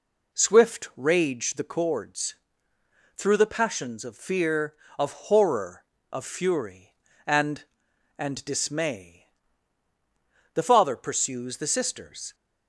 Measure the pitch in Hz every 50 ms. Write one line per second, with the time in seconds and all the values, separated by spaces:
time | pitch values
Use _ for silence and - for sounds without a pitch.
0 | _ _ _ _ _ _ _ - - - 190 226 233 226 - - - - _ -
1 | 127 151 175 180 165 143 127 120 - - - - 139 _ - 170 170 165 151 113
2 | 95 92 _ - - - - _ _ _ _ _ _ _ _ _ _ _ _ _
3 | _ _ _ - - 196 208 196 214 214 - - 226 214 - - 147 123 117 110
4 | - 123 104 - - - 190 185 170 160 156 156 151 147 _ _ _ - - -
5 | 143 143 - - - - 208 214 208 175 135 107 95 90 90 - _ _ _ _
6 | _ _ - 131 - - - - 175 185 180 151 117 98 92 92 92 _ _ _
7 | _ _ _ _ _ - 147 147 147 147 151 - - _ _ _ _ _ _ _
8 | _ _ _ - 151 139 135 117 - - 135 - - - 143 156 165 156 123 98
9 | 92 85 85 85 _ _ _ _ _ _ _ _ _ _ _ _ _ _ _ _
10 | _ _ _ _ _ _ _ _ _ _ _ 160 160 - 247 220 185 143 120 -
11 | - 147 127 - - - 131 123 123 127 123 - 151 147 - 262 240 - - -
12 | 90 - - - - - - _ _ _ _ _ _